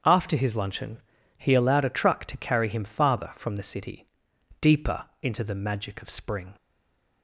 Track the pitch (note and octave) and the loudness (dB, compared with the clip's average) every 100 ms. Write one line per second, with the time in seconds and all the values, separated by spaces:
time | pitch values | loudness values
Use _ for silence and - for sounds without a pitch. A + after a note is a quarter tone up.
0 | D#3 F3+ - C3+ B2+ A2 G2 - A2 A2+ | 6 4 4 0 0 0 -4 -6 -10 -12
1 | _ _ _ _ - B2+ B2 C#3+ C3+ - | _ _ _ _ 4 4 6 4 2 2
2 | F#3+ - - - - A#2+ A2+ A2+ G2+ - | 0 0 -6 -12 -2 0 0 -2 -6 2
3 | D3 A#2+ - - A#2 G#2 - G2+ G2 G2 | 2 2 -4 -8 -6 -6 -6 -8 -10 -14
4 | _ _ _ _ _ - D#3 D3+ D3+ E2 | _ _ _ _ _ 2 4 4 2 -4
5 | - _ C3 A2 A2 G2 G#2 G#2 - - | -8 _ -6 -4 -4 -4 -4 -4 -8 -12
6 | - - - G#2 F#2 G2 _ _ _ _ | -8 -8 -4 -8 -8 -20 _ _ _ _
7 | _ _ | _ _